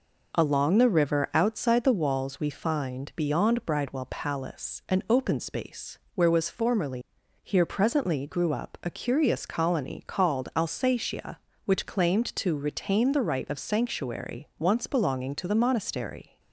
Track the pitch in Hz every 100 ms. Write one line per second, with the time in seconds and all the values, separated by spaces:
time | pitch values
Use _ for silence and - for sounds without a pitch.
0 | _ _ _ - 151 139 143 202 247 170
1 | 143 147 - 156 202 - - 233 247 202
2 | 147 135 135 - 147 - 165 156 135 127
3 | 139 - 147 151 214 233 - 147 139 135
4 | 131 - 147 139 131 - - - - 190
5 | - 254 262 139 - 120 - - - -
6 | _ - 170 165 160 - 233 233 143 127
7 | - _ _ _ - 190 170 - 220 294
8 | 185 147 143 175 175 123 - - - -
9 | - 269 277 127 - - 165 170 131 -
10 | - - 180 135 131 - 165 - 254 247
11 | - - - - _ _ - 190 - -
12 | 175 202 240 - 185 147 147 - - 202
13 | 247 285 196 135 - 143 - 220 240 -
14 | 127 117 - - - _ 165 233 - 262
15 | 165 131 131 143 175 214 240 247 - 127
16 | 110 76 - _ _